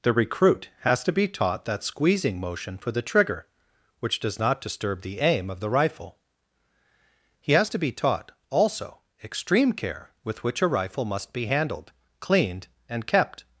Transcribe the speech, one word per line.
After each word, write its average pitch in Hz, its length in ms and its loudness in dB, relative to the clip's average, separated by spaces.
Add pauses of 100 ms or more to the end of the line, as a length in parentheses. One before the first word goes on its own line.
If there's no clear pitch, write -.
The 120 100 2
recruit 131 560 2 (100)
has 123 240 2
to - 80 0
be 196 160 2
taught 98 380 -2
that 107 180 -4
squeezing 147 560 0
motion 92 380 -6
for - 140 -4
the 113 100 -2
trigger - 460 0 (520)
which - 200 -4
does 104 200 -4
not 113 220 2
disturb 101 400 -4
the 98 180 -8
aim 127 300 0
of 92 100 -8
the 107 100 -4
rifle; 131 480 -2 (1200)
he - 140 -2
has 196 160 4
to - 80 -6
be 156 140 -2
taught, 117 400 -2 (180)
also, - 520 -2 (220)
extreme 247 500 2
care 80 380 -6 (120)
with 110 200 -6
which - 180 -2
a 185 60 4
rifle 113 380 0
must 98 280 -4
be 120 120 -4
handled, 120 460 -2 (280)
cleaned, 101 480 0 (220)
and 117 160 -6
kept. - 400 2 (160)